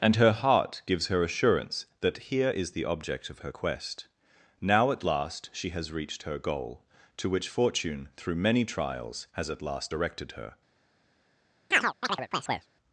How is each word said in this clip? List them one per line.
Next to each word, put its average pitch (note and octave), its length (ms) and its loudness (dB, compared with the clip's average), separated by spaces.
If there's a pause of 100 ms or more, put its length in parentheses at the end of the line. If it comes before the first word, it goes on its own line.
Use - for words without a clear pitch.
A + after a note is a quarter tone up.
And A2 140 6
her A2+ 160 8
heart A#2+ 560 2
gives F2+ 200 0
her F2+ 160 4
assurance E2+ 640 0 (160)
that F2+ 160 0
here C3 320 -2
is F#2 240 -2
the E2 140 -4
object D#2 440 -4
of C#2+ 100 -14
her C#2+ 120 -8
quest; - 580 -6 (540)
now G#2+ 300 4
at - 120 -4
last D2+ 520 -2
she F#2 160 -4
has E2 200 -6
reached D#2 340 -6
her D2 140 -4
goal, C2+ 440 -6 (340)
to F#2+ 140 -2
which F#2 180 0
Fortune D#2 680 -2
through F2 200 -4
many A2 320 4
trials B1+ 680 -6
has D#2+ 160 -4
at D2+ 140 -6
last C#2 280 -6
directed D#2+ 440 -4
her. A1 240 -12 (2250)